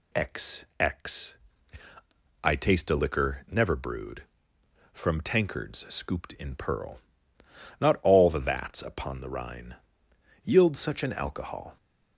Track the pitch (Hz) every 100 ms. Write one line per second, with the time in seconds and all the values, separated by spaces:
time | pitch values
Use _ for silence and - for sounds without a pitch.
0 | _ - - - - - - _ 76 -
1 | - - - - - _ _ - - -
2 | _ - _ _ 78 76 - 92 - 73
3 | 71 - 69 67 - 107 104 69 62 57
4 | 52 - - _ _ _ _ _ _ -
5 | 90 80 - 113 104 62 52 - - -
6 | - 90 - - 73 65 - 58 50 -
7 | _ _ _ _ _ - - - 143 -
8 | - 95 87 78 67 65 64 - - -
9 | - 67 64 65 60 60 60 - _ _
10 | _ _ _ _ - 170 175 139 - 139
11 | 135 - 69 - - 50 - - _ _
12 | _